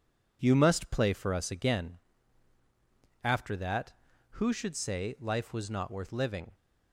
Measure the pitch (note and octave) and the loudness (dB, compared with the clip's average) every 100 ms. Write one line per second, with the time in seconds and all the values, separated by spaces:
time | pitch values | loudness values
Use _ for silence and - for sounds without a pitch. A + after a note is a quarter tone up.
0 | _ _ _ _ B2 C3+ D#3 E3+ - - | _ _ _ _ 4 8 6 4 -2 2
1 | G#2 F#2+ G2+ F2+ - F#2 B2+ A2 E2+ F2 | 2 2 -2 -2 -4 -2 0 0 -4 -12
2 | _ _ _ _ _ _ _ _ _ _ | _ _ _ _ _ _ _ _ _ _
3 | _ _ A#2+ B2 - G2 F#2 G#2+ - _ | _ _ 0 0 -2 -4 -2 -2 -4 _
4 | _ _ _ - A3+ A3+ G3 D3+ - F#2 | _ _ _ -4 -2 -2 -6 -6 -4 -4
5 | G2+ C3+ A2+ A2+ A#2 A#2 G#2 G#2 F#2 F#2+ | -4 -6 -4 -4 -4 -8 -6 -6 -4 -8
6 | F#2 A#2 C3 G2 F2+ _ _ _ _ | -8 -4 -2 -4 -10 _ _ _ _